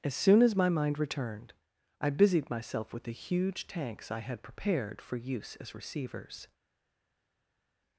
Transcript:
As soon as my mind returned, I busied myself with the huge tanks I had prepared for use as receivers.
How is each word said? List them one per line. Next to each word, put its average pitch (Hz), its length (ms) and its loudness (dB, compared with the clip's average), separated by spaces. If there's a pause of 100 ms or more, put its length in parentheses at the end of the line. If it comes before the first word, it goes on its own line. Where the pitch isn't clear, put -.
As 139 120 -2
soon 202 260 8
as 233 140 6
my 185 120 4
mind 151 300 2
returned, 120 560 -4 (460)
I 143 100 0
busied 170 400 4
myself 117 420 -4
with 120 120 -8
the 120 80 -6
huge 180 560 -2
tanks 135 420 -8
I 113 80 -4
had 113 240 -8
prepared 117 580 -4
for - 160 -6
use 120 420 -6
as - 180 -12
receivers. - 720 -10 (1500)